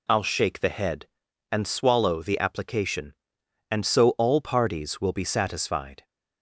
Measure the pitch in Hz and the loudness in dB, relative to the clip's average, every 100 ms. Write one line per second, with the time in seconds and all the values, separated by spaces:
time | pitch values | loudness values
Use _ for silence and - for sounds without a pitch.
0 | - 110 98 - 104 - 92 - 95 76 | 2 0 0 0 0 0 -4 0 -4 -4
1 | - _ _ _ _ 107 104 - 131 120 | -10 _ _ _ _ -4 -4 2 4 4
2 | 101 82 85 98 95 - 98 117 95 - | 4 0 -2 -2 -2 -4 -6 -4 -2 -4
3 | 73 _ _ _ _ _ _ 107 - - | -10 _ _ _ _ _ _ -4 0 4
4 | 120 - 117 147 - 123 113 85 76 - | 4 4 2 2 2 0 0 -2 -8 -4
5 | 95 95 87 110 95 85 - 76 69 67 | -4 -2 -4 -2 -2 -4 -4 -4 -6 -20
6 | _ _ _ _ | _ _ _ _